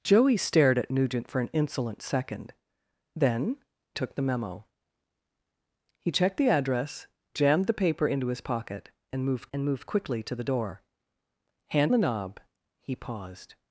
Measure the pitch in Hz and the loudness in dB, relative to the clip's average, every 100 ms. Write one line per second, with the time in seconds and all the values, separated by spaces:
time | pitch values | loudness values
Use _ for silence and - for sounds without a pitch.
0 | - 202 269 220 - 165 139 123 - 131 | 6 6 6 2 2 4 6 4 2 0
1 | 131 123 - 131 120 156 151 - 117 - | 2 0 -2 -4 -2 -2 -2 -2 -4 -6
2 | - 135 - 101 - - _ _ _ _ | -4 -4 -2 -10 -12 -18 _ _ _ _
3 | _ 160 135 117 175 277 _ _ _ - | _ 0 0 0 -4 -6 _ _ _ -8
4 | 135 - 135 123 104 92 - _ _ _ | -6 -2 -2 -2 -4 -10 -14 _ _ _
5 | _ _ _ _ _ _ _ _ _ _ | _ _ _ _ _ _ _ _ _ _
6 | 175 156 185 196 269 156 135 123 147 - | -4 0 0 2 4 4 2 -2 -2 -10
7 | - _ _ - 143 156 190 214 185 156 | -18 _ _ 2 4 4 2 0 0 0
8 | 151 139 127 123 - 120 - 104 - _ | 0 0 -2 -4 -4 -6 -4 -10 -12 _
9 | _ 131 135 127 - 143 139 135 - 208 | _ -4 -2 -2 -4 -4 -2 -4 -2 -4
10 | - 117 - 120 117 131 107 90 _ _ | -2 -6 -4 -6 -2 -2 -2 -8 _ _
11 | _ _ _ _ _ _ _ 151 151 240 | _ _ _ _ _ _ _ 0 2 2
12 | 160 110 95 - _ _ _ _ - 127 | 2 -2 -6 -12 _ _ _ _ -10 -8
13 | - 110 92 92 - - _ | -8 -10 -10 -14 -20 -20 _